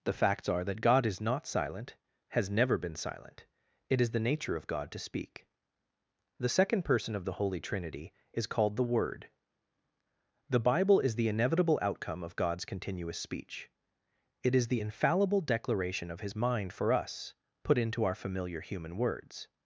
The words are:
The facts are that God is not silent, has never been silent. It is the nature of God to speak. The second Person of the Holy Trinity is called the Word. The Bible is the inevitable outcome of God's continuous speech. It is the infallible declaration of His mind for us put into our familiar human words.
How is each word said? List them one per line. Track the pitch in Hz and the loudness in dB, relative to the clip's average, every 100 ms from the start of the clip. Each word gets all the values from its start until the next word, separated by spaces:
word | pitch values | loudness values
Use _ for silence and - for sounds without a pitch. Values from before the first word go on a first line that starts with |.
The | - | -4
facts | 98 101 101 - | 2 2 2 0
are | 90 | 0
that | 92 98 | -2 0
God | 117 131 | 4 4
is | 120 95 | 2 -2
not | 110 139 | -2 -2
silent, | - - 73 90 127 - _ _ _ | -2 -2 -2 -6 -12 -16 _ _ _
has | 123 95 | -2 0
never | 101 131 98 | 2 2 2
been | 82 | 0
silent. | 78 - - - - - _ _ _ _ | -6 -8 -8 -14 -20 -20 _ _ _ _
It | 127 | 2
is | 120 | 2
the | 113 | 2
nature | 113 151 - | 0 -2 -2
of | 82 | -4
God | - 76 73 | -2 -4 -4
to | - | -8
speak. | - 92 - - _ _ _ _ _ _ _ _ _ _ | -6 -8 -8 -14 _ _ _ _ _ _ _ _ _ _
The | 123 | 0
second | - 196 208 | 2 4 2
Person | 160 123 - | 4 2 2
of | 104 | -4
the | 90 | -4
Holy | 90 101 90 | -2 0 0
Trinity | - 101 85 71 87 _ _ | -2 -4 -4 -6 -12 _ _
is | - - | -6 -2
called | - 107 104 | 2 2 2
the | |
Word. | 120 117 82 - - _ _ _ _ _ _ _ _ _ _ _ _ | 0 2 0 -4 -14 _ _ _ _ _ _ _ _ _ _ _ _
The | 123 | 2
Bible | 117 147 190 196 | 4 2 4 4
is | 139 | 4
the | 110 113 | 2 0
inevitable | 107 123 160 165 151 | 2 2 2 2 2
outcome | 101 - - 87 | 0 -2 -6 -6
of | 85 | -6
God's | - 90 87 | -2 -2 -2
continuous | - 92 - 92 85 85 | -6 -6 -6 -6 -6 -6
speech. | - - - - - _ _ _ _ _ _ _ | -8 -8 -8 -16 -16 _ _ _ _ _ _ _
It | 127 | 2
is | 127 117 | 2 2
the | 123 | 0
infallible | 107 - 139 175 196 202 | -2 0 2 4 2 2
declaration | 147 113 - 104 90 92 87 | 2 0 2 0 0 -2 -6
of | 85 | -6
His | 104 | -6
mind | 104 120 120 95 | -2 0 0 -4
for | - 104 | -2 2
us | 123 - - - _ _ _ | 2 0 -10 -14 _ _ _
put | - 131 | 2 2
into | 113 110 | 4 2
our | 104 | 0
familiar | 98 95 95 90 82 | 0 -4 -2 -2 -6
human | - 95 82 90 | -6 -6 -6 -2
words. | 120 65 - - - _ | -2 -2 -10 -16 -16 _